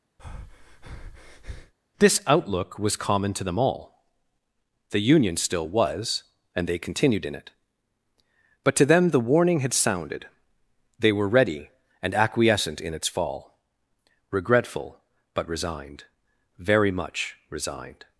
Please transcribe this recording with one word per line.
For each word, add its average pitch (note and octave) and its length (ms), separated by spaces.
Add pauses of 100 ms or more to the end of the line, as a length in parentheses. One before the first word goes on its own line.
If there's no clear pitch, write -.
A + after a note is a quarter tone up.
(2000)
This G3+ 280
outlook G2+ 520
was G#2 200
common G2+ 360
to G2 100
them F#2 140
all. - 460 (880)
The G#2 100
Union A2 380
still E2 280
was, F2+ 580 (300)
and F2 140
they F2 100
continued F#2+ 460
in D2 100
it; - 180 (1120)
but C3+ 100
to C#3+ 100
them E3+ 260
the B2 140
warning E3+ 340
had B2+ 120
sounded, F2 560 (720)
they A2 140
were G2+ 240
ready D#2+ 320 (320)
and F#2 120
acquiescent G#2+ 680
in E2 120
its D#2 140
fall; D2 500 (720)
regretful, G2 680 (340)
but E2 140
resigned D#2 560 (540)
very G2+ 340
much - 440 (140)
resigned. C#2 560 (140)